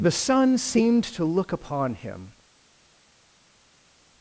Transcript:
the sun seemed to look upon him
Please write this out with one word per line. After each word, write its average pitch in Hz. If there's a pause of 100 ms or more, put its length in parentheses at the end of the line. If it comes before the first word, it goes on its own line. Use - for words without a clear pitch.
the 170
sun 262
seemed 233
to -
look 175
upon 139
him 98 (1900)